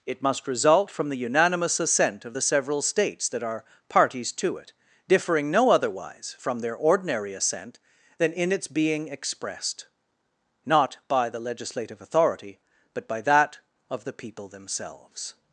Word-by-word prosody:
It 130 - -7
must 135 -1 -1
result 155 - +5
from 160 -3 -5
the 130 -3 -5
UNANIMOUS 170 +8 +3
assent 125 -10 +2
of 120 - -13
the 135 - -6
several 145 0 +1
States 205 +8 0
that - - -6
are 115 -2 -6 0.2
parties 125 -2 +3
to - - -3
it, - - -19 0.3
differing 165 -5 +2
no 225 +8 +5
otherwise 415 -3 -1
from 120 - -4
their 115 0 -5
ordinary 155 - +1
assent 95 - -3 0.4
than 165 -1 +1
in 175 +1 -1
its 195 -1 -1
being 155 0 -1
expressed, 140 - -6 0.8
not - - +3
by 130 -4 +1
the 115 - -9
legislative 115 -3 -8
authority, 100 -5 0 0.3
but - - -9
by 110 0 -5
that 145 +3 +4 0.3
of - - -8
the - - -8
people 105 -3 -14
themselves. 95 0 -9
140 Hz, 155 wpm, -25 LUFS, 115-165 Hz, 0.8 s, result